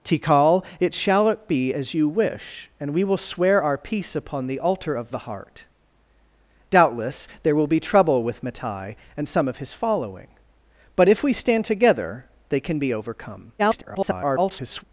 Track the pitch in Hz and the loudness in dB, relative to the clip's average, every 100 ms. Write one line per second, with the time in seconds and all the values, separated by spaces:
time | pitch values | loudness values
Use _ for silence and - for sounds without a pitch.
0 | - 151 165 147 151 185 - - 180 - | -2 -2 4 4 6 4 0 -2 -2 0
1 | - 196 214 - - 131 127 143 131 160 | 0 2 2 0 -2 -2 0 -2 -4 -2
2 | 151 180 202 - - - - _ 143 156 | 0 0 -2 -4 -14 -18 -20 _ -4 -2
3 | 196 190 - - 180 196 147 139 - 214 | 0 -2 -4 0 2 4 2 -4 -4 -6
4 | 175 156 - 139 127 135 170 190 165 123 | -6 -8 -8 -8 -6 -2 -2 -2 -4 -6
5 | 113 123 - 101 - - - _ _ _ | -6 -10 -10 -12 -14 -20 -20 _ _ _
6 | _ _ _ _ _ _ _ 185 156 117 | _ _ _ _ _ _ _ 6 6 2
7 | 113 - - - 160 151 151 160 - 202 | -6 -8 -12 -2 0 2 2 0 4 4
8 | 165 131 117 113 123 - 120 98 95 107 | 4 2 0 -6 -10 -8 -8 -8 -10 -14
9 | - - 147 180 135 - 135 - 226 208 | -16 -10 -4 -2 -2 -6 -12 -6 -2 -2
10 | 113 92 - _ _ _ _ _ _ - | -4 -12 -20 _ _ _ _ _ _ 4
11 | 180 214 285 - - 226 220 202 233 131 | 6 6 2 0 2 0 0 4 4 4
12 | 85 117 - _ _ 139 135 156 139 110 | -2 -8 -16 _ _ -4 -2 -2 -2 -2
13 | 110 110 - 98 110 - 208 - - - | -6 -12 -14 -16 -18 0 0 0 -6 -4
14 | 190 90 151 135 190 - 127 - - | -4 -2 0 2 0 -2 -12 -12 -16